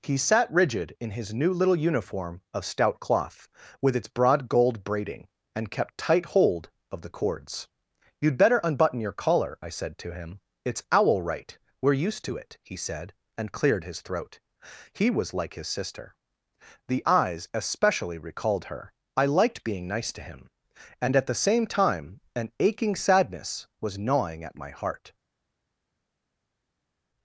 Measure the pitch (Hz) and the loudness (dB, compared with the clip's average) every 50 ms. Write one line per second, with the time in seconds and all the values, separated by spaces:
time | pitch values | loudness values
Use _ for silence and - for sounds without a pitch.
0 | - - 139 135 - - 214 233 247 - 147 175 185 143 113 98 85 78 - _ | -2 -2 -2 0 2 4 4 4 2 2 2 2 2 2 2 -2 -4 -4 -8 _
1 | 120 113 98 120 110 101 110 117 147 180 185 170 185 185 185 165 147 170 160 117 | -8 -6 -6 -6 -8 -6 -4 0 0 0 2 4 4 4 4 4 2 2 0 0
2 | 101 - - 98 90 85 87 87 _ _ - 101 92 - - - 120 107 - _ | -2 -2 -6 -6 -6 -6 -8 -12 _ _ -8 -8 -8 -6 0 2 2 2 2 _
3 | - - 120 95 71 - - - - _ _ - - - - _ - 135 123 120 | 0 2 2 2 2 -2 -10 -20 -20 _ _ -20 -20 -20 -10 _ 0 2 2 0
4 | - - _ 120 123 123 139 147 135 113 - 120 123 127 120 107 - 101 104 104 | -4 -4 _ 4 6 6 6 4 2 2 2 4 4 4 0 -2 -4 -4 -4 -2
5 | 104 90 67 53 - _ _ _ _ _ _ 110 110 - - 135 - - _ - | -2 -6 -8 -10 -14 _ _ _ _ _ _ -6 -6 -4 -4 -4 -4 -4 _ -8
6 | - - 160 180 175 - - 196 170 110 90 85 80 - _ _ _ _ - 87 | 2 2 2 2 2 2 4 6 6 6 4 0 -8 -14 _ _ _ _ -12 -10
7 | 82 85 - - - 98 82 - 67 - - - - _ _ _ _ _ _ _ | -10 -12 -6 -2 -2 -2 -2 -4 -8 -12 -12 -12 -12 _ _ _ _ _ _ _
8 | _ _ _ _ 147 151 135 123 190 233 247 233 - 170 147 120 156 - - 120 | _ _ _ _ 0 0 4 6 6 6 6 2 2 -2 2 4 2 2 2 -2
9 | 110 101 95 - - 156 175 156 98 67 - _ - 85 - - 90 80 78 - | -4 -4 -6 -2 0 2 2 2 2 -2 -6 _ -10 -10 -8 -6 -8 -8 -8 -10
10 | - 90 82 87 85 82 95 98 _ _ _ _ _ 123 117 - _ _ 165 196 | -10 -10 -8 -8 -10 -10 -12 -16 _ _ _ _ _ -6 -6 -6 _ _ 4 4
11 | 214 156 110 95 85 82 80 71 - - - _ _ _ _ _ - 139 143 135 | 6 4 4 2 0 -4 -4 -6 -8 -16 -20 _ _ _ _ _ 2 2 2 2
12 | 151 214 - - - - - - - _ - _ _ - 92 90 - - 85 76 | 0 -2 -4 -6 -8 -6 -6 -6 -8 _ -20 _ _ -12 -10 -8 -8 -8 -8 -8
13 | 85 98 - _ _ _ _ - 107 107 - - - 143 113 92 80 87 82 - | -10 -12 -16 _ _ _ _ -8 -8 -8 -4 2 2 2 2 2 -2 -8 -12 -12
14 | - - 92 87 76 - - - _ _ _ _ - - - - - _ _ - | -8 -6 -6 -6 -6 -8 -16 -20 _ _ _ _ -20 -20 -20 -20 -20 _ _ 0
15 | 196 247 208 120 92 - - 92 85 85 - 87 - - - - 92 - - - | 0 2 2 0 -2 -2 -2 -4 -4 -4 -8 -10 -8 -6 -6 -6 -6 -8 -10 -12
16 | 113 - _ _ _ _ _ _ _ _ _ _ - - - _ _ - 127 127 | -16 -16 _ _ _ _ _ _ _ _ _ _ -20 -20 -20 _ _ -2 -2 0
17 | - - 180 180 127 95 85 82 - _ - - - - - - - 208 208 - | 2 4 4 4 2 0 -4 -6 -10 _ -6 -6 -6 -6 -2 2 2 2 2 0
18 | 107 90 85 82 78 82 - - - 110 104 92 - - 76 - - - _ _ | -4 -6 -6 -8 -10 -10 -10 -2 0 2 2 0 -2 -8 -12 -12 -12 -16 _ _
19 | _ _ _ 135 139 139 143 170 220 247 - - _ 113 104 92 87 90 101 117 | _ _ _ 0 2 4 4 4 2 2 0 -4 _ -4 -4 -4 -4 -4 -4 -4
20 | 113 - - - 80 - 73 - - - _ _ _ _ _ - - - - _ | -4 -6 -10 -10 -14 -14 -14 -16 -20 -20 _ _ _ _ _ -20 -20 -20 -8 _
21 | 135 127 131 135 131 - 120 - - 196 220 240 226 - - - 196 156 98 82 | -2 4 4 4 2 2 -2 0 2 2 2 2 0 0 0 2 2 2 2 -2
22 | 73 80 95 - _ _ _ 123 113 - _ _ 170 208 214 - 226 214 196 - | -6 -12 -16 -20 _ _ _ -6 -6 -6 _ _ 0 0 2 0 -2 -2 -2 0
23 | - - 190 190 190 - 90 78 - - - - - _ _ _ - 104 98 101 | 2 4 4 4 4 2 -4 -12 -10 -10 -12 -12 -14 _ _ _ -8 -6 -6 -4
24 | 101 117 139 139 101 85 80 80 82 - - - 71 71 73 - 104 92 - - | -2 0 0 0 0 -2 -6 -10 -12 -12 -12 -12 -12 -12 -10 -6 -6 -6 -6 -6
25 | _ - _ _ _ _ _ _ _ _ _ _ _ _ _ _ _ _ _ _ | _ -20 _ _ _ _ _ _ _ _ _ _ _ _ _ _ _ _ _ _
26 | _ _ _ _ _ _ _ _ _ _ _ _ _ _ _ _ _ _ _ _ | _ _ _ _ _ _ _ _ _ _ _ _ _ _ _ _ _ _ _ _
27 | _ _ _ _ | _ _ _ _